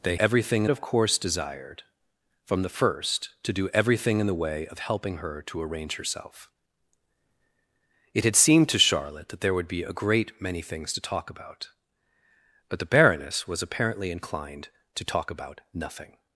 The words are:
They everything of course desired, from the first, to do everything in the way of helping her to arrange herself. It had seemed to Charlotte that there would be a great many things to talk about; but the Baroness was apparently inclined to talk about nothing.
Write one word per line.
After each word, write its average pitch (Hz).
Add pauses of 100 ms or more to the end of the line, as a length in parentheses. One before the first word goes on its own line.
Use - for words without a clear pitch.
They 87
everything 107
of 139
course 110
desired, 71 (640)
from 95
the 90
first, - (120)
to 113
do 95
everything 110
in 104
the 95
way 80
of -
helping 101
her 78
to 82
arrange 78
herself. - (1600)
It 110
had 110
seemed 156
to 107
Charlotte 76
that -
there 95
would 87
be 87
a 85
great 107
many 90
things 80
to -
talk -
about; - (1000)
but -
the 90
Baroness 92
was 87
apparently 98
inclined 73 (260)
to -
talk -
about 69 (140)
nothing. 80 (180)